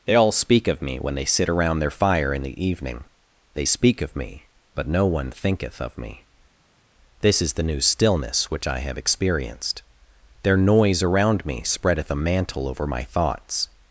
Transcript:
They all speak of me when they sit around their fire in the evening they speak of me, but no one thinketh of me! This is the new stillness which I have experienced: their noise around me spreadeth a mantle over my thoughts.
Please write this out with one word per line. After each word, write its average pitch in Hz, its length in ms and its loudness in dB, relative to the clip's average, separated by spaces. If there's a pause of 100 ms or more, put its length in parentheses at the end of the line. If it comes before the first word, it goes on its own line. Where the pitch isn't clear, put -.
They 107 100 2
all 110 160 6
speak - 360 2
of 80 140 -2
me 65 160 -6
when 67 180 -4
they 67 100 -6
sit 87 240 0
around 85 300 2
their 73 120 0
fire 82 420 0
in 69 100 -4
the 67 220 -6
evening 67 380 -6 (500)
they 71 120 -4
speak - 360 2
of 78 160 -6
me, 64 280 -10 (320)
but 67 120 -4
no 92 200 2
one 69 240 -2
thinketh - 500 -4
of 62 160 -8
me! 53 260 -14 (960)
This 104 200 4
is 80 140 -2
the - 80 -2
new 78 180 -2
stillness - 680 0
which - 160 -4
I 65 120 -4
have 65 180 -6
experienced: 69 840 -2 (600)
their 98 120 4
noise 98 480 4
around 95 420 2
me 65 200 -6
spreadeth 85 440 0
a 71 60 -2
mantle 78 540 -2
over 73 180 -4
my 64 160 -4
thoughts. - 640 -2 (240)